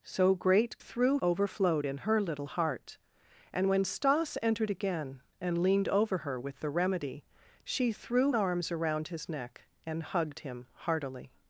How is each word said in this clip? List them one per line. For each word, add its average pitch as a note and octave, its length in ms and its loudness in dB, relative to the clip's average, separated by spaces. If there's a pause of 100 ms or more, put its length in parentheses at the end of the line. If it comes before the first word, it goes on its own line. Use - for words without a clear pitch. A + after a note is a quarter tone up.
So F#3+ 300 2
great F#3+ 460 2
threw C4 440 0
overflowed F3 680 2
in C#3 140 -4
her G#3+ 220 2
little D3 260 -2
heart, D#3 500 -4 (540)
and F#3+ 160 0
when F#3+ 160 4
Stas C#4+ 580 0
entered A3+ 300 0
again D#3+ 500 -4 (200)
and E3+ 200 0
leaned F#3+ 280 4
over G3+ 300 2
her C3+ 200 -4
with C3+ 220 -8
the D3+ 80 -2
remedy D3 560 -2 (400)
she B3 260 0
threw B3+ 420 2
arms F3+ 380 0
around D#3 360 0
his E3+ 220 -8
neck C3+ 320 -8 (240)
and D#3+ 160 -2
hugged D3+ 380 -2
him B2 340 -8
heartily. C3+ 560 -4 (200)